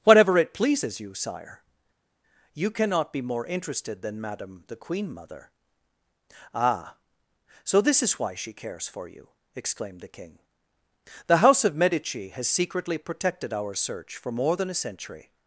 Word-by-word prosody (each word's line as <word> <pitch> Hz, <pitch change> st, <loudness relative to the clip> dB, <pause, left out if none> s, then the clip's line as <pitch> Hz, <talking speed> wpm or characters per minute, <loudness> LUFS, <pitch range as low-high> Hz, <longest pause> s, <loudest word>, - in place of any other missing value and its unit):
"Whatever 215 Hz, -4 st, +10 dB
it 165 Hz, -, +3 dB
pleases 275 Hz, -, 0 dB
you, 100 Hz, -3 st, -12 dB
sire; 95 Hz, -, -8 dB, 0.9 s
you 200 Hz, +8 st, -2 dB
cannot 180 Hz, -8 st, 0 dB
be 140 Hz, -, -3 dB
more 120 Hz, -2 st, -4 dB
interested 145 Hz, -, -5 dB
than 105 Hz, +1 st, -8 dB
Madame 95 Hz, -4 st, -10 dB
the 115 Hz, -, -11 dB
Queen 190 Hz, +4 st, -6 dB
mother." -, -, -17 dB, 1.0 s
"Ah! -, -, 0 dB, 0.7 s
so 195 Hz, -, +5 dB
this 295 Hz, +4 st, +5 dB
is 235 Hz, -7 st, +2 dB
why 90 Hz, -, -4 dB
she 110 Hz, +4 st, -8 dB
cares -, -, -8 dB
for -, -, -11 dB
you?" -, -, -20 dB, 0.3 s
exclaimed 90 Hz, -3 st, -6 dB
the -, -, -13 dB
king. -, -, -18 dB, 0.9 s
"The 170 Hz, -, +7 dB
house 255 Hz, +4 st, +8 dB
of 200 Hz, -, +2 dB
Medici 165 Hz, -, 0 dB
has 125 Hz, +4 st, -3 dB
secretly 180 Hz, -1 st, 0 dB
protected 170 Hz, -, -4 dB
our 105 Hz, -1 st, -5 dB
Search 95 Hz, -, -4 dB
for 125 Hz, -, -8 dB
more 135 Hz, +9 st, 0 dB
than 190 Hz, -1 st, -3 dB
a -, -, -7 dB
century." 100 Hz, -, -6 dB
165 Hz, 160 wpm, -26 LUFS, -, 1.0 s, Whatever